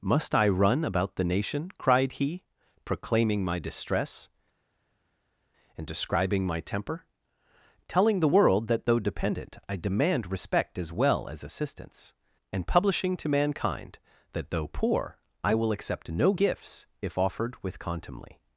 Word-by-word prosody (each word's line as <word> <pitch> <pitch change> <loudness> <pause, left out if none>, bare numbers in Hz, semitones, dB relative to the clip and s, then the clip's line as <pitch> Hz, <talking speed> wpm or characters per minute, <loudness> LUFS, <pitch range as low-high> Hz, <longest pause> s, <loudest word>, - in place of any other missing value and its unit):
"Must 145 +2 +1
I 105 - +6
run 100 - +4
about 95 - -1
the 95 - 0
nation," 105 - -1
cried 130 0 +4
he, 155 +6 -3 0.4
"proclaiming 110 -3 +1
my 90 -1 -1
distress, - - -3 1.5
and - - -8
describing 95 +1 +1
my 85 -2 -2
temper? 105 - -5 0.8
telling 195 +1 +4
the 155 +1 +4
world 115 - +6
that 115 -1 +1
though 120 0 +4
dependent - - -3
I 100 - -4
demand 105 - 0
respect 95 -1 0
as 85 -2 -5
well - - +2
as - - -9
assistance; - - -6 0.4
and 95 -3 -3
publishing 185 - +3
to 155 - -4
mankind, 145 - -1 0.4
that - - -5
though 80 -3 -2
poor - - -1 0.2
I - - +3
will 110 0 +2
accept 100 -5 -4
no 160 - +3
gifts 200 +1 -1
if - - -6
offered 110 +7 -1
with 95 -2 -6
contumely? 85 -1 -8
110 Hz, 140 wpm, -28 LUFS, 95-145 Hz, 1.5 s, I